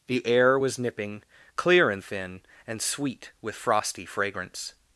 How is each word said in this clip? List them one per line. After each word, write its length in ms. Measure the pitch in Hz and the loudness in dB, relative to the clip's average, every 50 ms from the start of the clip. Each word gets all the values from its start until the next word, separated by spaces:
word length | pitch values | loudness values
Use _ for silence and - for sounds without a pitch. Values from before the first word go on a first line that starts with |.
| _ | _
The 180 | - 123 123 - | -2 -2 -2 2
air 320 | 113 120 123 127 131 131 | 4 4 6 6 6 6
was 220 | 139 135 131 117 127 | 4 2 -2 -2 -2
nipping, 440 | 123 117 - - 104 104 104 104 _ _ _ - - _ _ | -6 -6 -4 -6 -8 -8 -10 -14 _ _ _ -20 -20 _ _
clear 340 | - - 170 180 180 165 120 | -2 4 6 6 6 6 4
and 140 | 101 98 | 2 -2
thin, 380 | - - 107 98 92 92 92 92 _ _ - - _ | -6 -8 -8 -8 -8 -8 -12 -16 _ _ -20 -20 _
and 140 | - 113 107 | -10 -8 -6
sweet 520 | - - - - 143 139 110 _ - - _ _ | -4 -6 -4 -2 -4 -4 -4 _ -16 -20 _ _
with 140 | - 110 - | -10 -10 -10
frosty 500 | - - 123 110 104 - - - - 90 | -4 0 2 2 2 2 -2 -8 -8 -14
fragrance. 720 | - - 107 101 101 - 90 90 92 - - - - - _ _ _ _ | -8 -2 -2 -2 -2 -2 -6 -10 -8 -10 -12 -14 -14 -14 _ _ _ _